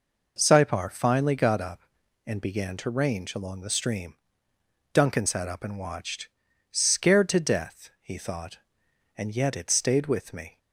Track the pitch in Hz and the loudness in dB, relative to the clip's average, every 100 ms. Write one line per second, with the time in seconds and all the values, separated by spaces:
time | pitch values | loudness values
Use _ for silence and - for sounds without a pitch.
0 | _ _ _ - - 151 143 104 90 - | _ _ _ -2 6 6 6 0 -4 -2
1 | 123 131 143 139 120 104 90 87 _ _ | 0 2 0 2 2 2 -4 -10 _ _
2 | _ _ - 107 98 101 95 92 127 120 | _ _ -8 -6 -4 -4 -6 -6 -6 -2
3 | 143 104 90 107 92 92 98 - 127 104 | -2 -2 -6 -8 -8 -10 -4 -2 -2 -4
4 | 87 _ _ _ _ _ _ _ _ - | -6 _ _ _ _ _ _ _ _ 4
5 | 143 127 98 98 90 90 104 101 92 85 | 4 2 -2 -2 -6 -6 -8 -8 -8 -10
6 | - - - _ _ _ _ - - - | -10 -12 -14 _ _ _ _ -2 0 2
7 | - 196 190 185 143 95 82 - - _ | 6 6 4 2 2 0 -2 -16 -20 _
8 | - 90 - 85 85 - _ _ _ _ | -12 -8 -8 -8 -10 -16 _ _ _ _
9 | _ - 107 110 139 87 82 - - 135 | _ -8 -4 0 -2 -2 -2 0 4 2
10 | 147 110 - 87 82 _ _ | 2 -4 -4 -16 -16 _ _